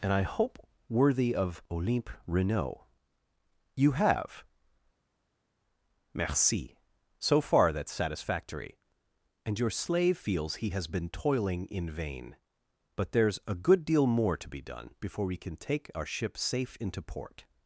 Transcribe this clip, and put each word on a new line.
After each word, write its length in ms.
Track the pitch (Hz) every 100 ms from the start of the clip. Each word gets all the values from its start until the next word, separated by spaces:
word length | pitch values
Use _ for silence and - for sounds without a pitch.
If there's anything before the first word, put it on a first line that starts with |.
"And 100 | 101
I 120 | 98
hope 340 | 95 - 254 - - _ _
worthy 460 | 113 139 127 120
of 280 | 104 92 82 -
Olympe 400 | 85 92 123 - - -
Renault?" 580 | 87 95 107 67 50 _ _ _ _ _ _ _ _ _
"You 160 | - 143
have." 500 | 135 196 87 - - - _ _ _ _ _ _ _ _ _ _ _ _ _ _ _ _
"Merci! 680 | 90 82 71 - 104 64 _ _ _ _ _
So 200 | - 147
far 320 | - 151 87
that's 200 | 76 73
satisfactory; 840 | - 80 78 - 87 - 78 - - _ _ _ _ _ _ -
and 120 | 104
your 120 | 117
slave 480 | - - 170 180 180
feels 380 | - 90 80 -
he 140 | 110
has 180 | 92 80
been 220 | 87 85
toiling 560 | - 147 135 98 87 92
in 240 | 98 85
vain. 460 | 78 76 65 62 - _ _ _ _ _ -
But 160 | 98
there's 280 | 117 107 95 -
a 60 |
good 320 | 90 92 185 156
deal 200 | 156 131
more 300 | 117 107 80
to 120 | -
be 140 | 69
done 320 | 65 60 58 -
before 260 | 98 - 95
we 100 | 90
can 200 | 92 80
take 340 | - 147 -
our 120 | 78 80
ship 300 | - 113 -
safe 400 | - 127 127 -
into 200 | 104 -
port. 440 | - - - - _ _